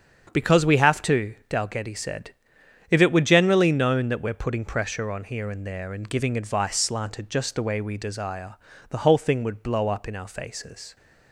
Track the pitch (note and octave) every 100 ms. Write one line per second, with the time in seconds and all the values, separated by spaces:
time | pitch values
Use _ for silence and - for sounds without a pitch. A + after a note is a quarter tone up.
0 | _ _ - D3+ - E3 D#3 C#3 D3 D3+
1 | - C3+ G#2+ A2+ _ B2 G#2+ A2+ G#2+ G2+
2 | - - - _ _ _ _ _ _ D#3+
3 | E3+ E3 D3 E3+ F#3 F#3+ F3 C#3+ B2+ C3
4 | B2 A#2+ G#2+ - - A#2 A2 A#2 G2+ -
5 | G#2+ G2 F#2+ A#2 G#2 G2 G2 F#2+ F#2 G2
6 | G#2+ B2+ B2+ A#2 G#2+ G#2+ G2 - - A2+
7 | G#2+ - G2+ C#3 B2+ - A2 G#2+ G#2 G#2
8 | G#2+ G2+ G2 F#2 F#2 - _ - - -
9 | D#3 D#3 - C3 A2+ G#2 A#2+ A2+ G#2+ G2+
10 | - G#2 F#2+ - - - - - - -
11 | _ _ _